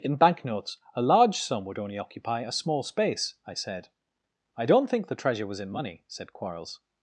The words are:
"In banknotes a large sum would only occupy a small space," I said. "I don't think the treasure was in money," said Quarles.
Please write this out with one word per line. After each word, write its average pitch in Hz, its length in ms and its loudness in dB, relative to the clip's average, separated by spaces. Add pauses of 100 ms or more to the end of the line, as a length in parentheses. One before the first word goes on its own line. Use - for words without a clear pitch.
"In 151 120 0
banknotes 135 600 2 (180)
a 120 60 0
large 190 340 6
sum - 300 -4
would 95 120 -8
only 101 220 -4
occupy 117 400 -6
a 113 140 -6
small 151 280 -2
space," - 520 -2 (120)
I 98 60 -12
said. 92 380 -8 (680)
"I 117 80 -4
don't 240 220 6
think 226 220 -2
the - 80 -6
treasure 107 320 -2
was 98 100 -8
in 98 120 -8
money," 98 360 -8
said - 260 -14
Quarles. 85 460 -10 (240)